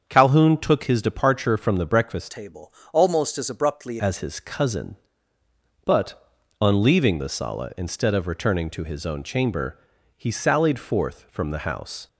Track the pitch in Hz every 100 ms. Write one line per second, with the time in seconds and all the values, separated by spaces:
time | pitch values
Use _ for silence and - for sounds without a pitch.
0 | _ 165 135 151 160 156 - 151 - 120
1 | 101 - 135 131 - 110 - 95 82 113
2 | 113 87 - - 101 82 82 _ - 160
3 | 180 165 143 - 123 110 147 - 123 113
4 | 101 90 76 - - - 139 98 50 -
5 | _ _ _ _ _ _ _ _ - 143
6 | - - _ _ _ _ 104 101 113 180
7 | 127 80 67 - 57 53 64 - 87 -
8 | 113 101 87 82 113 92 82 - 80 78
9 | 85 73 69 127 127 85 65 - _ _
10 | _ _ 120 - 156 143 160 127 - 107
11 | 67 - _ - 80 76 90 52 - -
12 | -